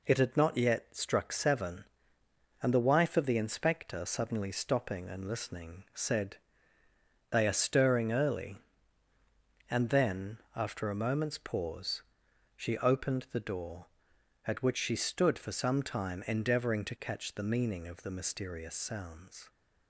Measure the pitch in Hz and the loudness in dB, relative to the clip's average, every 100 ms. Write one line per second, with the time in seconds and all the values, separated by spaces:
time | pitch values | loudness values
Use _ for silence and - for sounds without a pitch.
0 | - 131 127 - 151 127 120 113 - - | 4 4 6 6 4 4 4 2 -2 -10
1 | - 104 - - 147 131 90 87 - _ | 2 2 2 0 0 2 -2 -8 -16 _
2 | _ _ _ _ _ _ 127 127 120 151 | _ _ _ _ _ _ 2 4 6 4
3 | 170 - 135 117 110 - 165 165 - 90 | 4 2 2 0 0 0 0 0 -6 -8
4 | 90 - 113 113 98 - - 123 - 92 | -4 -4 -2 -2 -2 -6 0 0 0 -6
5 | 92 95 95 117 - 90 82 87 - - | -6 -8 -6 -6 -6 -10 -12 -14 -16 -10
6 | - 113 98 - _ _ _ _ _ _ | -2 0 0 -8 _ _ _ _ _ _
7 | _ _ _ 113 107 95 - 139 131 123 | _ _ _ 2 2 2 2 4 6 4
8 | 113 117 147 95 90 98 _ _ _ _ | 2 2 0 0 -6 -12 _ _ _ _
9 | _ _ _ _ _ _ _ 123 117 139 | _ _ _ _ _ _ _ 0 4 4
10 | 120 92 98 110 _ 123 107 - 107 101 | 4 -2 -8 -12 _ -6 -6 -4 -4 -2
11 | 113 143 156 - - 107 82 85 87 - | -2 -2 -4 -6 -6 -4 -4 -6 -8 -10
12 | _ _ _ _ _ _ - 113 123 135 | _ _ _ _ _ _ -4 2 2 2
13 | - 131 - 117 104 92 85 85 85 _ | 0 -4 -2 -6 -4 -6 -6 -10 -16 _
14 | _ _ _ _ - 110 127 123 - 117 | _ _ _ _ -6 0 0 0 -2 -2
15 | - - 175 123 - - 127 139 135 117 | -2 2 2 2 -6 -2 0 0 0 -2
16 | 95 90 104 110 110 123 120 107 98 - | -2 -4 -2 0 2 2 2 0 -2 -8
17 | - 107 - - 101 120 120 92 85 87 | -6 -6 -8 -4 0 2 0 -2 -6 -8
18 | 98 92 - - 95 85 80 - - 110 | -6 -6 -6 -6 -8 -8 -8 -10 -8 -6
19 | 87 80 92 - - _ _ _ | -8 -12 -18 -20 -20 _ _ _